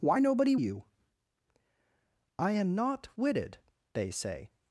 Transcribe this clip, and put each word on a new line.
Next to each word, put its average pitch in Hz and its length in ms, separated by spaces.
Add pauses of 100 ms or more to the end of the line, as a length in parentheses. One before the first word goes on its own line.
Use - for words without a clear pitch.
Why 160 180
nobody 269 400
you?" 101 280 (1500)
"I 185 140
am 196 240
not 247 420
witted, 220 420 (340)
they 98 180
say. 87 420 (180)